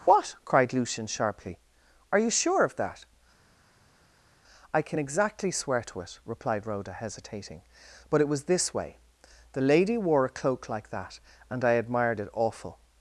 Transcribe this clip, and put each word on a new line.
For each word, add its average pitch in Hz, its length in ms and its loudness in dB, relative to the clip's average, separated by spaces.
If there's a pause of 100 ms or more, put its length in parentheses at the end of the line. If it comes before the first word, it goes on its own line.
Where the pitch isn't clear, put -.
"What!" 381 300 6 (100)
cried 127 280 4
Lucian 117 340 -2
sharply. 104 520 -4 (520)
"Are 196 80 4
you 226 100 2
sure 339 340 2
of 147 140 -2
that?" - 280 -6 (1700)
"I 156 80 4
can 160 180 -4
exactly 170 540 -2
swear 123 320 -2
to 92 200 -12
it," - 240 -14
replied 113 420 -4
Rhoda, 101 260 -6
hesitating, 101 720 -12 (480)
"but 151 100 4
it 147 80 4
was 143 160 -2
this 175 300 0
way: 85 240 -6 (540)
The 135 80 -4
lady 175 360 4
wore 156 280 4
a 127 40 -2
cloak - 400 -2
like 110 200 -8
that, 95 320 -10 (280)
and 127 140 -4
I 120 100 4
admired 117 460 0
it 101 140 -6
awful. 107 480 -4 (200)